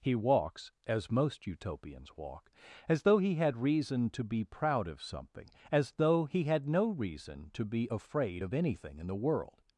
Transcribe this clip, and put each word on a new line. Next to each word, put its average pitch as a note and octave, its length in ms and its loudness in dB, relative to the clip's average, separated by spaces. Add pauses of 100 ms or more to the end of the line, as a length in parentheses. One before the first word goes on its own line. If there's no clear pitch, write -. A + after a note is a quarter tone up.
He B2+ 140 2
walks, A2 560 0 (160)
as A2 240 -2
most C3+ 340 0
Utopians D2 720 -10
walk, D#2 320 -12 (400)
as D#3+ 140 2
though G3+ 160 8
he F#3+ 160 2
had D3 260 0
reason C3 500 2
to - 120 -4
be A2 200 0
proud C3 440 -2
of D2+ 140 -10
something, - 460 -12 (240)
as D3 220 2
though D#3+ 320 4
he E3 200 0
had D3+ 220 0
no F#3 220 2
reason D#2 640 -6
to - 120 -4
be A2+ 280 0
afraid A2+ 540 -2
of F#2+ 120 -4
anything G2+ 460 -2
in E2 100 -6
the F#2+ 80 -2
world. A2 460 -2 (160)